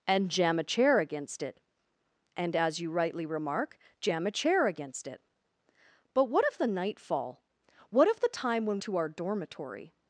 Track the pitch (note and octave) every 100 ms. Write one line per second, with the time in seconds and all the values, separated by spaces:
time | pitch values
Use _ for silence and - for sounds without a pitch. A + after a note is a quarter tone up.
0 | - G3 F#3+ F#3+ E3+ E3 D#3 - C4+ B3
1 | D#3 D3 C#3+ - C#3 - _ _ _ _
2 | _ _ _ - F3 E3 E3 D#3+ E3+ E3+
3 | E3+ E3+ D#3 D#3 D3 D#3 D4 - _ _
4 | - E3 F#3 - D4+ F#4+ B3 D#3+ C#3 -
5 | C#3 - _ _ _ _ _ _ _ _
6 | _ C4 C4 D4+ C#5+ - C4 F#3 F#3+ -
7 | - D3+ B2 B2+ _ _ _ _ - A#3
8 | F4 A4+ A#4 - B3 A#3 G#3+ G3+ G#3 F#3
9 | D#3 D#3 F3+ G#3+ E3 - C3+ G2+ E3+ _